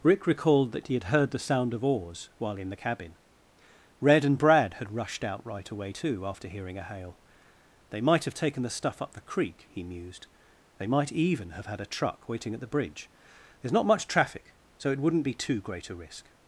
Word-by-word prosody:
Rick 195 - +6
recalled 145 -6 +4
that - - -7
he 130 - 0
had 125 - -2
heard 150 -2 +4
the - - -4
sound 125 -4 0
of 120 - -7
oars 95 -12 -1
while 105 -3 -4
in 95 -1 -8
the 100 - -8
cabin. 95 -7 -6 0.8
Red 145 +3 +8
and 140 -1 +4
Brad 150 - +7
had 105 - -9
rushed 115 0 -4
out 100 -2 -6
right 100 -4 -10
away, 100 -2 -8
too, 100 - -4
after 95 0 -8
hearing 95 -1 -10
a 100 - -8
hail. 95 -3 -12 0.7
"They 105 +2 -7
might 160 +4 +5
have - - -4
taken 145 -5 -1
the 120 - -3
stuff - - -3
up - - -7
the - - -16
creek," - - -4
he - - -9
mused. 90 +1 -13 0.5
"They 95 - -6
might 145 +3 +2
even 160 - 0
have 105 +4 -12
had 105 -1 -8
a 100 - -7
truck - - -4
waiting 115 -1 -5
at - - -12
the 130 +1 -13
bridge. 130 - -3 0.5
There's - - -6
not - - +4
much - - +4
traffic, - - +1 0.2
so 140 - -2
it 135 - 0
wouldn't 165 +2 +2
be 135 -3 -1
too 105 - -2
great 90 -2 -9
a 90 - -9
risk. 85 -3 -15
115 Hz, 220 wpm, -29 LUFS, 95-140 Hz, 0.8 s, Red